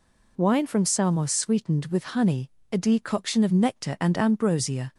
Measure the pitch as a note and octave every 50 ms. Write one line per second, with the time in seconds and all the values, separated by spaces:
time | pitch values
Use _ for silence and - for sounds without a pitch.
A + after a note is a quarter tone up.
0 | _ _ _ _ _ _ _ - F3 G3 A#3 C#4 D4+ - - G#3+ F#3+ - - -
1 | G3 F#3 E3+ E3 D3+ C#3+ - - - - A3 G#3+ _ - D#3 D3 D3 D#3+ F3 F#3
2 | - - - B3 A#3+ F#3 C#3+ B2+ C3 - _ _ _ _ - G3 - A3 A3+ A3
3 | _ - - G3 - - - A#3 G#3+ G3 F#3 F#3 A3 C4 - _ - C#3+ C#3 -
4 | F3 F3 F3 - A3 A3 A3 G#3 A3+ G#3 E3+ D3 B2+ C#3 C3+ B2+ B2+ C3 _